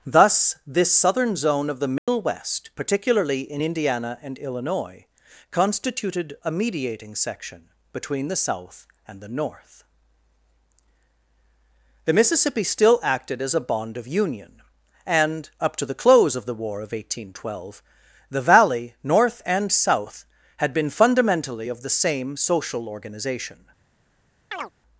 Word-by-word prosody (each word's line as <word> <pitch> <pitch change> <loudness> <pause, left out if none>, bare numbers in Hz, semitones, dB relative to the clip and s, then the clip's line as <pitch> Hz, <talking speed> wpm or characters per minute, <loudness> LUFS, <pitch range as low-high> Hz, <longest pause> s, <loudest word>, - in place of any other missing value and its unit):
Thus - - +6
this 175 +5 +3
Southern 200 +6 +5
zone 145 -2 -1
of 145 -3 -6
the 140 - -2
Middle 225 - -3
West, 450 - -4
particularly 200 - 0
in 145 +2 -7
Indiana 135 -7 -3
and 135 -2 -11
Illinois, 135 +7 -7 0.4
constituted 195 - -2
a 165 - -2
mediating 130 - -5
section 90 -3 -5 0.3
between 140 0 -6
the 190 - -4
South 90 0 -2 0.2
and 95 - -17
the 105 - -16
North. 145 +5 -9 2.2
The 160 - +2
Mississippi 245 - +5
still 225 +6 +4
acted 130 0 -3
as 135 +3 0
a 165 - +1
bond 110 -1 -6
of 120 -1 -10
union, 165 - -4 0.4
and 155 -2 0
up 160 - -2
to 145 - -2
the 135 -1 -7
close 240 - +6
of 125 - -8
the 125 -1 -6
War 110 -2 -8
of 110 +1 -13
eighteen 110 -2 -8
twelve - - -11 0.5
the 135 0 -3
Valley, 120 -1 +5
north 220 - +2
and 190 +3 -1
south, 105 - +2 0.3
had 150 -3 -2
been 155 -2 -1
fundamentally 180 - +1
of 120 -1 -8
the 135 - -8
same 140 -4 +1
social 145 -7 +1
organization. 105 +4 -8
145 Hz, 135 wpm, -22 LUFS, 125-185 Hz, 2.2 s, Thus